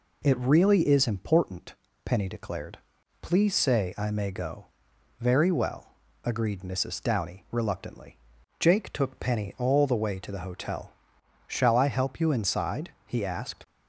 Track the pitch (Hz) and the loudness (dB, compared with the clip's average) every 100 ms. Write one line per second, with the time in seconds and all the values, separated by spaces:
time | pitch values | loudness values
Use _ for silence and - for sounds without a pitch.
0 | _ _ 143 123 123 156 196 196 - 143 | _ _ 0 2 4 4 6 4 4 4
1 | - 98 - 165 - 87 - - _ _ | 2 -2 2 2 2 -8 -12 -20 _ _
2 | - 117 95 90 - 85 78 - _ _ | -2 -2 -2 -6 -6 -6 -6 -12 _ _
3 | _ _ - 180 208 - - 117 92 90 | _ _ -2 2 2 0 2 2 0 -2
4 | 104 104 101 95 82 82 - _ _ _ | -2 -2 -2 -4 -6 -8 -16 _ _ _
5 | _ _ 117 131 180 156 92 85 - _ | _ _ 2 2 2 2 -2 -4 -16 _
6 | _ _ 127 113 110 98 95 - - - | _ _ -4 -2 -2 -2 -4 -4 -4 -4
7 | 131 104 82 92 _ 117 110 92 - - | 0 0 -2 -10 _ -2 -2 -2 -6 -14
8 | 65 - _ - _ _ 160 202 - - | -20 -20 _ -20 _ _ 4 4 0 -4
9 | 135 - - 117 101 - 127 143 143 117 | -4 -2 -2 -2 -4 -4 0 2 2 0
10 | 107 95 - 98 90 90 - 92 - _ | 0 -4 -8 -8 -8 -8 -6 -6 -8 _
11 | _ _ _ _ _ - 123 117 139 110 | _ _ _ _ _ 2 4 4 2 0
12 | 135 - 160 131 101 - 85 110 175 _ | -2 0 0 2 0 -2 -2 -4 -8 _
13 | _ 123 98 87 127 - - _ | _ -4 -2 -4 -8 -12 -20 _